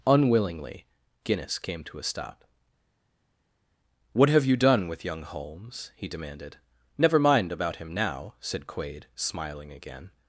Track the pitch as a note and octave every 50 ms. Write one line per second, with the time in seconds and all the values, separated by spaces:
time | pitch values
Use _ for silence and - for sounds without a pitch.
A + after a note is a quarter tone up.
0 | _ C3 C#3 C#3+ C#3+ B2 A#2 A2 G#2 F2+ E2+ D#2 C#2+ B1 - - _ _ _ _
1 | _ _ _ _ _ - G#2+ F2+ - - - - - - F2 E2 D#2 - - D2+
2 | C#2+ - - - C2+ - - _ _ _ _ _ _ _ _ _ _ _ _ _
3 | _ _ _ _ _ _ _ _ _ _ _ _ _ _ _ _ _ _ _ _
4 | _ _ _ A2+ C#3 C#3+ D3+ D3+ C3+ C3 C3 A#2+ B2+ C3+ C3 A2 F2+ E2+ E2 -
5 | - F2+ E2 D#2+ D#2 - - D2+ C#2+ D2 D#2 F2 G#2 A#2+ - - - - _ _
6 | G2+ F2+ F#2 E2 D#2+ D2 C#2+ D2 D2+ D2 - _ _ _ _ _ _ _ _ -
7 | D#3 D#3+ D#3+ D3+ D3 C#3+ C#3+ A#2+ F#2+ E2 F2 D#2+ F2+ E2+ D#2+ - E2 D#2+ E2+ G2
8 | A2 F#2+ C#2 C2+ D#2 G#2 - _ - - - D#2+ - - - - D#2 C#2+ D2 C#2+
9 | - _ _ - - - - F2 D#2+ D2+ D2 D2 D2 D2 C#2+ C#2 - C#2+ C2 C2+
10 | E2+ G2 _ _ _